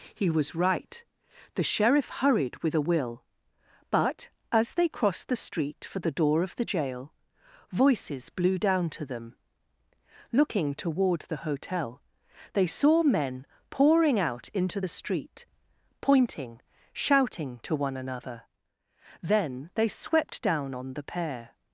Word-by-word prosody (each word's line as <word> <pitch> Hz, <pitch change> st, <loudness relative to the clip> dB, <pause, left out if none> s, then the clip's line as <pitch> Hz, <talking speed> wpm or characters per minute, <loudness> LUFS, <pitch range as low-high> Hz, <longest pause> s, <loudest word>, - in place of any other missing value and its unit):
He 190 Hz, -, 0 dB
was 155 Hz, -1 st, 0 dB
right. 185 Hz, -, -1 dB, 0.5 s
The -, -, 0 dB
sheriff 245 Hz, +6 st, +3 dB
hurried 235 Hz, -, +1 dB
with 160 Hz, -1 st, 0 dB
a 155 Hz, -, +3 dB
will, 145 Hz, -7 st, -1 dB, 0.7 s
but, -, -, +1 dB, 0.2 s
as 230 Hz, -1 st, +3 dB
they 345 Hz, -1 st, +3 dB
crossed 205 Hz, -, 0 dB
the 250 Hz, -2 st, +1 dB
street 150 Hz, -2 st, -2 dB
for 195 Hz, -, -6 dB
the 165 Hz, -2 st, -1 dB
door 155 Hz, 0 st, +2 dB
of 185 Hz, -, -5 dB
the 240 Hz, -, -2 dB
jail, 140 Hz, -, -4 dB, 0.6 s
voices 225 Hz, -, +2 dB
blew 185 Hz, +1 st, +1 dB
down 185 Hz, -3 st, +1 dB
to 150 Hz, -, -6 dB
them. 120 Hz, -2 st, -9 dB, 1.0 s
Looking 210 Hz, -, +2 dB
toward 175 Hz, +2 st, 0 dB
the 160 Hz, -2 st, -7 dB
hotel, 145 Hz, -3 st, -4 dB, 0.5 s
they 190 Hz, -3 st, +3 dB
saw 310 Hz, -, +5 dB
men 140 Hz, -, 0 dB, 0.2 s
pouring 300 Hz, -3 st, +5 dB
out 125 Hz, -9 st, -3 dB
into 190 Hz, 0 st, -1 dB
the 185 Hz, -2 st, -3 dB
street, -, -, -1 dB, 0.6 s
pointing, 225 Hz, -, +2 dB, 0.3 s
shouting 200 Hz, -, +1 dB
to 155 Hz, -, -2 dB
one 140 Hz, -2 st, -2 dB
another. 125 Hz, -2 st, -8 dB, 0.8 s
Then 165 Hz, -7 st, -1 dB
they 225 Hz, 0 st, +2 dB
swept 320 Hz, +8 st, +1 dB
down 140 Hz, -4 st, -1 dB
on 130 Hz, +1 st, -8 dB
the 145 Hz, -, -7 dB
pair. 140 Hz, -8 st, -6 dB
170 Hz, 140 wpm, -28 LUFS, 140-220 Hz, 1.0 s, saw